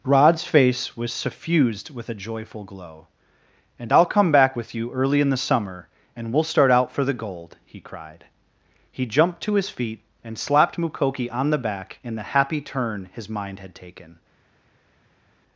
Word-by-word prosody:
Rod's 145 +5 +5
face 125 -5 +2
was 120 0 -4
suffused 130 -2 -1
with 120 -2 -11
a 115 - -5
joyful 110 +1 -9
glow. 90 -5 -16 0.7
"And 120 -2 -5
I'll 175 - +7
come 205 -4 +3
back 135 -3 +5
with 120 0 -7
you 115 +1 -5
early 135 +2 +1
in 145 - +3
the 135 - +2
summer 105 -9 -2 0.3
and 115 0 -8
we'll 155 +2 +3
start 145 -5 +4
out 125 0 +4
for 140 - -1
the 140 +1 0
gold," 95 -8 -10
he - - -17
cried. 80 +1 -15 0.7
He 130 - -4
jumped 165 +9 +2
to 210 -1 -1
his 200 -1 +1
feet 115 -3 -6 0.2
and 115 -1 -11
slapped 150 +5 +3
Mukoki 135 -7 -2
on 130 +5 -1
the 150 - +2
back 105 -6 -7
in 115 -2 -7
the 105 - -9
happy 140 +2 +1
turn 110 -9 -5
his 110 -4 -12
mind 100 -3 -7
had 95 -1 -17
taken. 90 -2 -19
120 Hz, 175 wpm, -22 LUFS, 105-140 Hz, 0.7 s, I'll